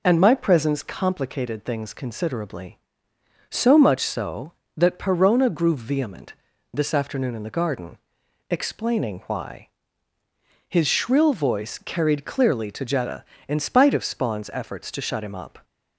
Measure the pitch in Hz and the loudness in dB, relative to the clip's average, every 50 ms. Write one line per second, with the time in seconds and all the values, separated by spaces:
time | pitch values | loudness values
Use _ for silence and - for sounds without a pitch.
0 | _ 185 170 160 175 220 269 - - - 180 160 143 156 151 147 - - - - | _ 4 4 6 6 6 6 4 4 4 4 4 4 2 0 -2 -4 -12 -8 -2
1 | 190 185 180 - 139 131 - 139 127 117 113 107 _ - 117 110 110 104 - - | -2 -2 0 -2 -6 -6 -4 -4 -4 -4 -4 -6 _ -4 -4 -4 -6 -8 -8 -8
2 | 135 123 117 - 175 160 139 113 107 101 - 87 92 92 104 _ _ _ _ _ | -8 -8 -4 -4 -4 -4 -2 -4 -8 -8 -10 -10 -10 -12 -14 _ _ _ _ _
3 | _ _ _ _ _ _ _ _ _ _ - - - 247 285 311 269 160 131 - | _ _ _ _ _ _ _ _ _ _ -8 0 4 6 8 8 8 6 6 2
4 | - - - 120 104 87 80 95 131 170 _ _ _ _ _ 151 165 180 180 - | -2 -6 -4 -4 -6 -4 -6 -8 -10 -12 _ _ _ _ _ 2 2 2 2 -2
5 | - 196 185 170 190 196 226 254 262 247 160 143 170 170 160 127 113 113 143 135 | -2 -2 2 4 4 4 4 4 2 0 0 2 2 0 0 0 -4 -4 -4 -4
6 | 127 104 92 71 53 - - _ _ _ _ _ _ _ - 131 143 - - 147 | -4 -6 -8 -14 -16 -18 -20 _ _ _ _ _ _ _ -4 -4 -2 0 0 -2
7 | 135 - - 135 131 127 117 110 104 107 - 165 175 165 135 - 87 85 - _ | -2 -2 -4 -4 -2 -2 -4 -6 -8 -6 -4 -2 -2 -2 -4 -6 -8 -14 -14 _
8 | _ _ _ _ _ _ _ _ _ _ 175 - - - - - 220 233 240 214 | _ _ _ _ _ _ _ _ _ _ -6 -4 -4 -10 -10 -6 -4 -2 -2 0
9 | 135 107 95 90 - - - 92 73 - 62 - - _ _ _ _ _ _ _ | -2 -2 -4 -8 -6 -6 -6 -6 -6 -8 -12 -16 -20 _ _ _ _ _ _ _
10 | _ _ _ _ _ _ _ _ _ _ _ _ _ _ - 175 156 - - - | _ _ _ _ _ _ _ _ _ _ _ _ _ _ 0 0 2 2 -2 -2
11 | - - 254 285 320 311 254 165 151 131 110 101 107 - - - _ - - 170 | 0 2 2 4 4 4 2 2 0 0 0 -2 -4 -8 -10 -12 _ -8 -4 0
12 | 160 156 151 139 - - - - 262 208 139 113 110 104 - - 135 113 139 131 | 2 2 0 0 -2 -8 0 2 2 2 2 0 -4 -6 -6 -8 -4 -2 -2 -2
13 | 123 87 67 - - _ - - - - 147 156 - - - 247 277 294 190 127 | -2 -2 -6 -10 -14 _ -20 -20 -6 -4 -4 -2 -4 2 4 6 6 6 4 2
14 | - - - _ 131 120 107 107 107 - - 127 117 - - - - - - - | -2 -4 -4 _ -2 -2 -2 -4 -6 -6 -8 -8 -8 -8 -10 -10 -10 -10 -10 -8
15 | 131 - 131 110 107 101 101 95 80 - _ - _ _ _ _ _ _ _ | -6 -4 -6 -6 -6 -6 -8 -10 -10 -12 _ -20 _ _ _ _ _ _ _